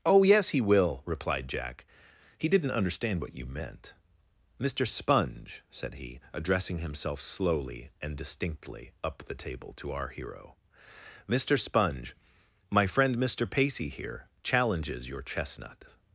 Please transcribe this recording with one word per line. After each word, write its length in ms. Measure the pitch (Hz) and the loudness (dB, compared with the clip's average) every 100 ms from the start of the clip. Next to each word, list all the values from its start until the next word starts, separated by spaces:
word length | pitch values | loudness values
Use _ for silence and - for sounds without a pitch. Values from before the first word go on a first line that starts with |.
'Oh 200 | 170 196 | 8 8
yes, 260 | 196 208 - | 10 6 6
he 120 | 139 | 2
will,' 420 | 104 101 87 67 | 6 6 6 0
replied 420 | - 80 - 69 65 | -6 -6 -4 -4 -4
Jack; 380 | 67 60 62 - - - _ _ _ | -8 -8 -12 -20 -20 -20 _ _ _
'he 100 | 160 | 2
didn't 280 | 185 143 110 | 2 2 0
understand 440 | 92 - 113 90 | 0 0 -2 -2
what 140 | 64 | -4
you 100 | - | -8
meant. 480 | 64 69 64 52 - - _ _ _ _ _ _ | -8 -8 -8 -12 -18 -20 _ _ _ _ _ _
Mister 260 | 135 - | -2 0
Sponge,' 800 | - - - 135 71 57 50 - _ | 0 0 4 4 2 -6 -16 -18 _
said 260 | - - | -8 -6
he, 240 | 67 64 62 - | -8 -12 -14 -12
addressing 460 | - 82 92 - 87 | -6 0 0 0 -4
himself 420 | 80 73 80 71 | -4 -4 -4 -4
slowly 720 | - - 92 78 65 58 60 _ | -4 0 0 0 -4 -10 -16 _
and 160 | 76 71 | -8 -6
distinctly 760 | - - 87 78 - 55 58 _ | -4 -2 -4 -6 -12 -14 -16 _
up 200 | - - | -10 -8
the 120 | - | -10
table 380 | - 71 64 50 | -10 -8 -10 -12
to 180 | - 71 | -10 -8
our 160 | 69 65 | -6 -6
hero 480 | - 60 50 50 - _ _ - - - - - | -8 -12 -12 -18 -20 _ _ -20 -20 -20 -20 -2
'Mister 280 | 127 - | 2 4
Sponge, 600 | - - 113 92 65 62 - _ _ _ _ _ | 4 4 4 4 0 -10 -16 _ _ _ _ _
my 160 | 104 98 | 2 4
friend 280 | - 135 120 | 2 2 2
Mister 260 | 127 - | 0 2
Pacey 440 | 110 - 139 - - | 0 0 0 0 -4
here 380 | - - 58 - _ | -6 -10 -12 -16 _
challenges 680 | - 123 123 87 76 62 62 | 0 0 2 0 -2 -6 -8
your 140 | 67 | -10
chestnut.' 760 | - - 71 - 52 - - - _ | -8 -6 -4 -6 -10 -16 -20 -20 _